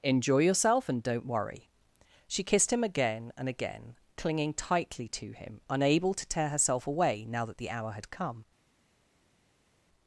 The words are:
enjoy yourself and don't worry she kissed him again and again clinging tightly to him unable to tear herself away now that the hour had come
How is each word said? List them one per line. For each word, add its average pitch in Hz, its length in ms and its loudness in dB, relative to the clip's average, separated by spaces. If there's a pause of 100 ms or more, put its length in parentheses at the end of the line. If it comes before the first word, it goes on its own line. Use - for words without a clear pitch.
enjoy 131 360 4
yourself 220 500 4
and 123 140 -2
don't 120 220 0
worry 117 440 -4 (580)
she - 160 -4
kissed - 280 4
him 240 120 2
again 120 540 -2
and 131 120 -4
again 117 460 -8 (200)
clinging 151 380 0
tightly - 560 -2
to - 220 -10
him - 380 -16
unable 147 440 4
to - 120 -6
tear 156 240 -2
herself 139 380 0
away 143 400 0
now 117 180 -2
that 110 120 -12
the 123 120 -8
hour 110 220 -6
had 104 180 -12
come 120 360 -8 (1600)